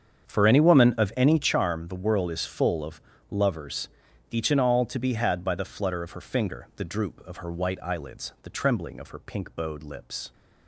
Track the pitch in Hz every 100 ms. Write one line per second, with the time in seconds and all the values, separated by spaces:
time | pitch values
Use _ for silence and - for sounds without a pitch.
0 | _ _ - - 104 131 160 151 120 113
1 | 104 - 131 160 - 143 92 82 87 92
2 | 101 107 90 82 - - 127 82 76 80
3 | _ _ _ 101 101 80 73 - - _
4 | _ _ _ 117 - 143 127 123 123 120
5 | 127 110 113 90 92 90 95 - 98 87
6 | 85 90 - 131 104 64 - - 87 104
7 | 98 - - 87 85 85 90 95 87 87
8 | 69 53 - _ 92 - 139 110 80 60
9 | 71 69 - 104 90 - 80 76 76 71
10 | - - - _ _ _